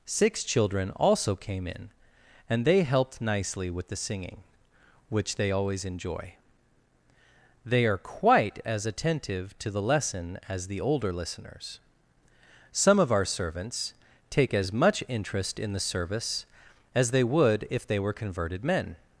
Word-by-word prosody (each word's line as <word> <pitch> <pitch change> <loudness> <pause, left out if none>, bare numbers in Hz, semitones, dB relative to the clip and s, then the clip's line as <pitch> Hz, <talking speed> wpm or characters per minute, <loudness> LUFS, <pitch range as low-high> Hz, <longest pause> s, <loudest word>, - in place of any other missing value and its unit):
Six 215 +2 +2
children 100 -5 +1
also 185 - +3
came 95 -2 -7
in - - -10 0.6
and 115 +1 +1
they 185 +4 +7
helped 130 -3 0
nicely 100 -4 -2
with 90 +1 -7
the 105 - -8
singing 100 -1 -6 0.7
which 105 -2 -1
they 100 -2 0
always 95 0 -1
enjoy. 90 -2 -8 1.3
They 120 +1 +4
are 105 -4 +2
quite - - +4
as 110 -1 -2
attentive 100 - -3
to 110 - -5
the 100 -1 -3
lesson 100 - 0
as 95 -1 -6
the 100 -1 -6
older 135 -6 0
listeners. 85 -1 -9 0.9
Some 200 +1 +7
of 180 -10 +4
our 100 -3 +4
servants 90 +6 -4 0.4
take 130 -4 +3
as 95 -2 +1
much 185 - +4
interest 100 -5 -4
in 105 -2 -4
the 100 - -4
service 95 +4 -2 0.5
as 125 -1 +4
they 130 -2 +4
would 115 -5 +4
if 125 -2 -3
they 105 -2 0
were 100 +1 -1
converted 90 -4 -6
men. - - 0
105 Hz, 145 wpm, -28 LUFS, 95-125 Hz, 1.3 s, they